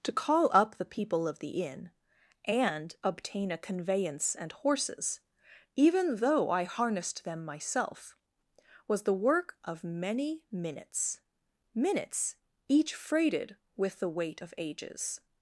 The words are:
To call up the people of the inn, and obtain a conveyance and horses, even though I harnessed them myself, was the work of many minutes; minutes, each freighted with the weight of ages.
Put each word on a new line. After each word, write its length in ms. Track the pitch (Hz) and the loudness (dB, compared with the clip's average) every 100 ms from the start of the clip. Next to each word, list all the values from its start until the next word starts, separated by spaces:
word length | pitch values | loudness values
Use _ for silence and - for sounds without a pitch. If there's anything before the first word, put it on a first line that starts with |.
To 80 | - | -2
call 380 | - - 320 330 | -2 2 4 6
up 240 | 185 214 | 6 4
the 100 | - | -2
people 420 | 180 - 208 165 165 | -8 -6 -2 0 0
of 120 | 151 | -4
the 240 | 147 - | -6 -4
inn, 280 | 160 135 180 _ _ _ _ _ | -6 -8 -16 _ _ _ _ _
and 500 | - 233 233 156 160 - | 0 2 2 0 -8 -2
obtain 480 | 190 185 - 202 196 | -2 -2 -8 -4 -4
a 60 | 170 | -4
conveyance 760 | - 185 175 190 180 - - | -4 -4 0 0 0 -2 -4
and 160 | - 165 | -4 -8
horses, 680 | - 277 277 - - - - _ _ - - _ | -2 0 2 0 -4 -6 -6 _ _ -20 -20 _
even 400 | - 302 370 359 214 | 6 6 6 2 2
though 320 | 240 302 156 | 4 4 4
I 140 | 180 | 2
harnessed 600 | 180 - 233 196 - - | 0 0 0 0 -4 -8
them 220 | - 165 | -8 -8
myself, 720 | 160 151 - 254 220 - - - _ _ _ _ _ - - | -8 -8 -4 -2 -2 -8 -18 -20 _ _ _ _ _ -20 -2
was 140 | 202 | 0
the 100 | 208 | 2
work 460 | 190 226 330 359 _ | 2 4 2 0 _
of 200 | - 165 | -10 -8
many 600 | 175 170 185 233 294 320 _ | -6 -4 -2 -2 -2 -6 _
minutes; 680 | 185 170 147 - - - - _ _ _ _ _ | -6 -6 -8 -8 -6 -4 -6 _ _ _ _ _
minutes, 600 | 220 330 247 - - - - _ _ - | 0 2 0 -2 -6 -6 -8 _ _ 4
each 260 | 285 311 | 4 4
freighted 600 | - - 311 320 151 - - _ - | -4 0 2 2 0 -6 -12 _ -2
with 240 | 190 - | -2 0
the 80 | 185 | -4
weight 340 | 160 165 - | -2 -4 -6
of 140 | 165 - | -12 -8
ages. 640 | 165 151 - - - - _ _ | -8 -8 -12 -8 -8 -8 _ _